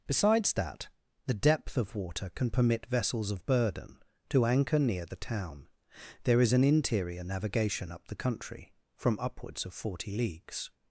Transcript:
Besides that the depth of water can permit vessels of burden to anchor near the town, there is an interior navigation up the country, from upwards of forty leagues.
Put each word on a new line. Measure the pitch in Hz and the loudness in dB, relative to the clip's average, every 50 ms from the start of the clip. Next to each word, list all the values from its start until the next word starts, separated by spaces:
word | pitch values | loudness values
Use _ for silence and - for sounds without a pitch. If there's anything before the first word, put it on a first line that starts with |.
| _ | _
Besides | - 139 - - 208 220 233 208 - - | -2 0 2 4 4 4 4 2 0 -2
that | - 90 76 52 - - - _ _ _ _ _ _ _ | -2 -4 -4 -8 -12 -16 -18 _ _ _ _ _ _ _
the | - 120 | -4 -2
depth | 101 - 147 156 - - - - | 4 4 4 4 4 -2 -4 -2
of | 131 107 - - | -2 -2 -2 -4
water | 107 95 85 - - 101 90 | -6 -6 -4 -6 -6 -6 -6
can | - - 131 117 | -2 -2 -2 0
permit | - 127 123 117 117 110 - | 2 4 4 4 2 0 -2
vessels | - 123 123 113 - - 113 107 101 | -2 -2 -2 0 -2 -2 -2 -2 -2
of | 104 92 - | -4 -4 0
burden | - 131 123 120 107 90 - - - - _ - _ _ _ _ _ | 0 2 2 2 0 -2 -4 -12 -12 -18 _ -20 _ _ _ _ _
to | - 135 117 | 2 2 4
anchor | 117 127 135 139 - 151 151 | 4 4 2 2 2 2 2
near | 143 123 98 90 87 | 2 2 0 -2 -4
the | - - | -8 -10
town, | - - - 117 104 95 82 73 71 67 _ _ _ _ _ - - - - - - - | -10 -6 -4 -4 -4 -4 -6 -8 -12 -16 _ _ _ _ _ -20 -20 -20 -20 -20 -4 2
there | 127 120 120 | 2 4 6
is | 127 110 127 | 6 6 6
an | 127 131 | 6 6
interior | 139 151 156 147 - 120 101 90 87 87 87 87 | 6 4 4 2 2 0 0 -2 -2 -6 -6 -6
navigation | 92 95 95 95 104 - 117 110 104 - - - 82 | -4 -4 -2 -2 -2 0 0 0 0 -2 -4 -6 -8
up | 87 - _ | -10 -12 _
the | - 107 | -10 -10
country, | - - 127 117 - - - - - - _ _ _ _ _ _ | -4 -2 -4 -4 -4 -8 -12 -12 -14 -14 _ _ _ _ _ _
from | _ - 123 110 - | _ 0 0 0 0
upwards | 123 123 - - - - 76 - - | -4 -6 -6 -8 -12 -10 -10 -8 -10
of | 92 - | -10 -10
forty | - - 110 92 85 - 101 101 | -6 -6 -6 -6 -6 -8 -6 -4
leagues. | 107 120 101 80 80 _ - - - - - _ _ _ _ | -2 -2 -4 -4 -8 _ -12 -10 -10 -10 -12 _ _ _ _